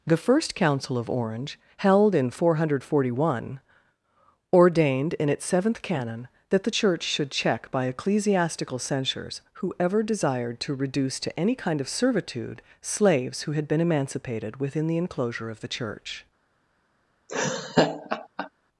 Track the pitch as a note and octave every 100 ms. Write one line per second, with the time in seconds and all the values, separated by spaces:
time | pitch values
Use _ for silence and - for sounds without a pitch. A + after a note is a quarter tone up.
0 | - D#3+ - C#4+ - - E3 C#3 - B2
1 | A#2 B2 A2 A2+ C#3+ - _ - G3 G3
2 | G#3+ F3 B2+ - E3+ D#3+ D#3+ C#3 - D3+
3 | B2+ A#2+ E3 A#2 C3 C3+ _ _ _ _
4 | _ _ _ _ _ F#3 F3+ E3 D3+ C3
5 | D3+ - D3 - - F#3 G#3+ A#3 - D#3
6 | A#2 A2+ B2 _ _ G3 A3+ - G#3 E3+
7 | - - C#3 - E3+ A2+ - C3 B2+ B2+
8 | G3 G#3 G#3 F#3+ E3+ - D#3 B2+ - C#3
9 | C3 - E2+ - _ - F#3 - F3+ G#3+
10 | A3 G#3+ D3+ B2+ A#2+ A#2+ - C3+ C3+ C#3+
11 | C3+ - - - F#3+ C4 F#3 D#3 C3 -
12 | B3+ A3 - A#2+ A#2 A#2 _ _ - -
13 | G#3 D3 C3 C3 - D3 D3+ D#3 E3+ D3+
14 | C3+ - - A2+ A2 C3 C#3 D#3 D#3+ E3
15 | F3 - A#2+ A#2 A2+ G#2+ A#2 - A2+ -
16 | - - _ _ _ _ _ _ _ _
17 | _ _ _ - - - - - - -
18 | - - - - - _ _